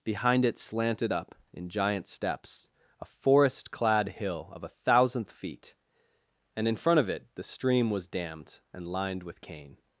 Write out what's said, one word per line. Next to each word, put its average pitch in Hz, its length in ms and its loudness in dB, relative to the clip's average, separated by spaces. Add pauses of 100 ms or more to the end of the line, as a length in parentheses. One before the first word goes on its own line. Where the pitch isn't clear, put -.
Behind 123 420 2
it 117 120 0
slanted 113 540 -2
up, 90 240 -4 (180)
in 90 160 -10
giant 98 380 -2
steps, - 600 -6 (320)
a - 60 -12
forest - 640 2
clad 107 400 2
hill 87 420 -6
of 85 120 -12
a - 80 -10
thousandth 123 600 2
feet, - 440 -12 (800)
and 110 120 0
in 120 80 2
front 165 240 4
of 113 80 2
it 78 280 -4
the - 80 -8
stream 127 480 2
was 98 160 -2
dammed 80 540 -8 (120)
and 90 140 -10
lined 95 340 -4
with 87 200 -14
cane. 73 360 -16 (240)